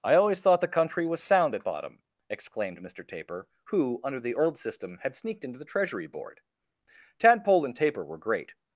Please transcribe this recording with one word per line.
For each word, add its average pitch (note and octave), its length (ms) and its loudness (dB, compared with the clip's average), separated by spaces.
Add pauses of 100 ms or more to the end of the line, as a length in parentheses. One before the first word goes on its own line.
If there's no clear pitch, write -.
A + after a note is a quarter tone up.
'I B2+ 120 4
always G3 260 4
thought F3+ 200 6
the F3 60 0
country E3+ 380 0
was E3 160 -4
sound E3+ 320 4
at G2+ 140 -4
bottom,' C#2+ 400 -6 (260)
exclaimed F#2+ 540 -8
Mister F2+ 200 -14
Taper, F2 460 -12 (200)
who, C3 340 0
under C3+ 160 -4
the A#2+ 160 -4
old D#3 200 2
system, F#2 460 -10
had - 140 -6
sneaked A3 280 -8
into B2+ 140 -10
the D3 80 -14
Treasury E3+ 400 -4
Board. - 360 -14 (760)
Tadpole G3+ 480 6
and A#2+ 100 -6
Taper C#3+ 300 0
were D#2+ 140 -12
great G2 340 -4 (220)